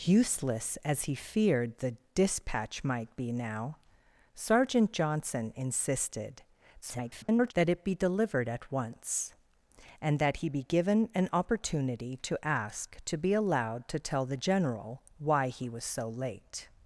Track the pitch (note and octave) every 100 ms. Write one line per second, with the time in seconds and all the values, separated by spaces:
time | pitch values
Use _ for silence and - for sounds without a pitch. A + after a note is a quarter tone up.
0 | - G3+ B3 - C3+ A2 - - D3 C#3+
1 | - C3+ - G#3+ G#3+ B2+ A#2+ - B2+ A2+
2 | _ - F#3+ - - A2+ G#2+ - C#3 B2
3 | A2+ - A#2+ A#2+ A2+ A2 B2 D#3 _ _
4 | _ _ _ - - A3+ C4 A#3+ G#3+ -
5 | D#3 D3+ - B2+ A2 - C3 - - C3+
6 | - A2 G#2+ C3+ - _ _ - - B2
7 | A#2+ - - A3+ A#3+ - E3+ F3 G3 F#3
8 | F#3 F#3+ A3 C3 A#2 A#2 - C3+ A2+ -
9 | - - - - _ _ _ - - -
10 | D#3 D3 D3 - E3 C#3+ C3 E3+ F3 G#3+
11 | A3+ F#3 F3+ F3 - A3+ - D#3 C3 A#2
12 | B2 C3 - - D3+ C3+ G#2 - - -
13 | - D#3+ F3+ G#3 G#3 C#3+ A2+ A#2 - D#3
14 | - C#3+ C3 C3+ F#3 F#3+ D#3+ A2 A2 B2+
15 | _ - D3 D3 C3 - B2 A#2 - -
16 | A2+ A2+ C3 G2 _ - - -